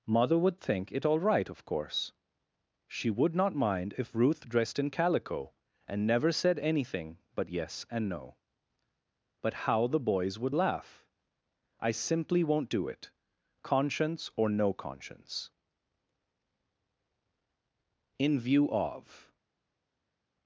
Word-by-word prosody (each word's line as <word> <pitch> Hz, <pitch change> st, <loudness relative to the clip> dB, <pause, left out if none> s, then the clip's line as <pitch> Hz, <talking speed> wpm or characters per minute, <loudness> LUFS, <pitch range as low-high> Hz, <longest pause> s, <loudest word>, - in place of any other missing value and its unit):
Mother 120 Hz, +8 st, +4 dB
would 180 Hz, +1 st, +3 dB
think 95 Hz, -, -2 dB
it 135 Hz, +3 st, -3 dB
all 155 Hz, +1 st, +4 dB
right, 210 Hz, +5 st, +3 dB
of -, -, -14 dB
course. 75 Hz, -, -2 dB, 0.8 s
She -, -, -2 dB
would 160 Hz, +10 st, +2 dB
not 190 Hz, 0 st, +2 dB
mind 100 Hz, -8 st, 0 dB
if 125 Hz, -2 st, -5 dB
Ruth 130 Hz, +3 st, +2 dB
dressed 115 Hz, +2 st, +1 dB
in 140 Hz, 0 st, +1 dB
calico 165 Hz, -, -1 dB, 0.3 s
and 105 Hz, +2 st, -1 dB
never 120 Hz, +9 st, +4 dB
said 180 Hz, +2 st, +3 dB
anything 120 Hz, -, -2 dB, 0.2 s
but -, -, -2 dB
yes -, -, -5 dB
and 115 Hz, -3 st, -2 dB
no. 85 Hz, -9 st, -8 dB, 1.1 s
But -, -, -1 dB
how 110 Hz, +2 st, +3 dB
the 155 Hz, +5 st, +1 dB
boys 95 Hz, -6 st, 0 dB
would 130 Hz, +5 st, -2 dB
laugh! 185 Hz, +5 st, -1 dB, 0.7 s
I 115 Hz, -, +1 dB
simply 165 Hz, +9 st, +1 dB
won't 150 Hz, -5 st, +1 dB
do -, -, -1 dB
it, -, -, -11 dB, 0.5 s
conscience 150 Hz, +4 st, 0 dB
or 110 Hz, -2 st, +2 dB
no 105 Hz, -1 st, +2 dB
conscience." 70 Hz, -5 st, -9 dB, 2.7 s
In 145 Hz, 0 st, +3 dB
view 140 Hz, +4 st, +4 dB
of -, -, -4 dB
130 Hz, 125 wpm, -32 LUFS, 110-155 Hz, 2.7 s, Mother